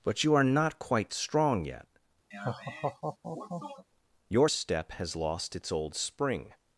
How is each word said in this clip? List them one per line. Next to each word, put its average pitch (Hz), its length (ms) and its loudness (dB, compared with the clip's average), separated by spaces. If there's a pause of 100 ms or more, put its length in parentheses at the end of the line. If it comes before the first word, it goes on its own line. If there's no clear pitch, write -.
"But - 200 0
you 151 100 6
are 143 100 8
not 147 360 4
quite 110 340 0
strong 143 500 2
yet; 65 220 -8 (2500)
your 131 220 6
step - 460 -2
has 87 220 -6
lost 80 400 -2
its - 160 -6
old 78 240 -2
spring." - 600 -4 (220)